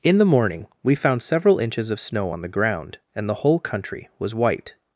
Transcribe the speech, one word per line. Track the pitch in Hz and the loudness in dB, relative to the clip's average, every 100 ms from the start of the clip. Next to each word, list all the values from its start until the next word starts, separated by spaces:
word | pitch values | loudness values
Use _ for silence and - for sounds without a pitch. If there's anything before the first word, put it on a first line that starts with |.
In | 160 196 | 4 4
the | |
morning | 202 135 107 82 95 _ | 6 4 2 -4 -14 _
we | 123 | 0
found | 139 143 123 | 2 2 0
several | - 165 202 190 | 0 2 4 2
inches | 113 117 110 | 0 -4 -4
of | 104 | -4
snow | - 110 92 | -4 -4 -4
on | 82 | -6
the | 87 | -6
ground | 98 110 90 73 - _ | -2 0 -2 -8 -18 _
and | - 104 | -8 -6
the | 107 | -2
whole | 143 170 | 0 0
country | - 104 - - - _ | -2 -8 -8 -14 -14 _
was | 101 | -6
white. | 113 117 85 - _ _ | 0 0 -2 -8 _ _